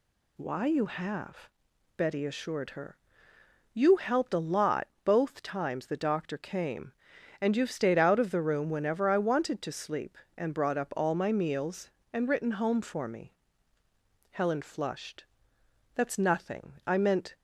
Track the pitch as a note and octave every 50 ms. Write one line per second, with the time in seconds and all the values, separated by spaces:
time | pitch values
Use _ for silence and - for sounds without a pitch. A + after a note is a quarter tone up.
0 | _ _ _ _ _ _ _ - C#3+ - D3 E3+ A3 D4 D#4+ C#4+ G#3+ F3+ - -
1 | F3+ G3 G#3+ E3+ - - - - - - _ _ _ _ _ _ _ _ _ -
2 | E3+ D#3 D3+ C#3+ C#3+ C#3+ C3+ - - E3 D#3+ D3 C3 - - C#3+ C#3 - - _
3 | _ _ _ _ - - - - - _ _ _ _ _ _ A3 B3+ E4 F#4+ F4+
4 | - G#3 A#3+ B3+ B3 _ - E3+ D#3+ D#3+ F3 G3+ G#3 F3+ F#2+ C2+ - _ _ _
5 | _ F#3+ G#3 A#3 C#4 C4+ - - - - - G3 F3 C#3 B2+ C3 - - D3+ -
6 | - D3+ D3+ D#3+ - - D3+ C#3+ - - - F#3+ F3 D3 A2+ D#2+ - - _ _
7 | _ - - - - - - - G3 G3+ G#3 A#3 C4 A#3+ - - - F#3 F3+ E3+
8 | D#3+ E3+ G3+ A#3 B3 F#3+ G3 F3 D#3 D#3 D3+ D3 D3+ D#3+ D#3 D3+ D3 D3+ D#3+ F3
9 | G3 G3 G3 G3+ G#3 A3 B3 D4 E4 - C4+ - - - - - - - D3+ C#3+
10 | - - _ - - _ _ - E3+ D#3+ D3 D#3 D3 C#3+ C#3+ C#3+ C#3+ _ - -
11 | D#3 D#3 D#3+ E3+ F#3 G#3 A3 G#3 F3 D#3 C#3 C#3 C#3 E3 F#3 - - - _ _
12 | _ _ - A#3 B3 B3 C#4+ - - A#3+ G#3+ F#3+ A3+ A3 A#3 A#3 G3+ - - E3
13 | C3 A2+ A2+ A2+ - - _ _ _ _ _ _ _ _ _ _ _ _ _ _
14 | _ _ _ _ _ _ - - F#3 F3 D#3+ D3 - - - - D3 C3 A#2 -
15 | - - - - - _ _ _ _ _ _ _ _ _ _ _ _ _ _ -
16 | A#3+ - - - F#3+ F#3+ E3+ F3 - - - - - - C#3 D3 _ - F3+ G3
17 | G3+ G3+ G3 F3+ F3+ - - _